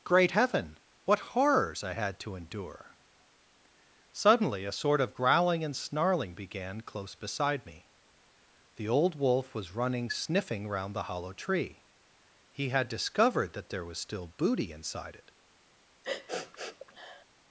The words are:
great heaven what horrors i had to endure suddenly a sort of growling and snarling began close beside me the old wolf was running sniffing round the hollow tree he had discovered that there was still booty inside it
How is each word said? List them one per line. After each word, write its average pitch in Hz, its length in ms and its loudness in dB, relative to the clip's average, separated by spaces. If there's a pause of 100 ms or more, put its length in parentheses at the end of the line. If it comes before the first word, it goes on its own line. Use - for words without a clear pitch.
great 180 280 6
heaven 170 480 2 (260)
what - 300 2
horrors 233 500 2
i 92 80 -4
had 98 280 -2
to 101 140 -8
endure 87 640 -10 (1160)
suddenly 160 520 4
a 101 80 -4
sort 147 260 2
of 123 140 2
growling 160 540 4
and 147 120 -4
snarling 147 600 0
began 98 460 -8
close - 340 -10
beside 143 500 -4
me 80 240 -18 (880)
the 107 120 -4
old 156 280 2
wolf 131 400 2
was 92 180 -6
running 120 380 -2
sniffing 120 560 -2
round 101 260 -4
the 101 160 -4
hollow 90 220 -6
tree - 540 -4 (680)
he 139 180 -4
had 127 180 2
discovered 135 680 2
that 101 160 -10
there 92 140 -4
was 85 140 -10
still 92 300 -8
booty 147 440 -2
inside 80 440 -10
it - 160 -20 (2250)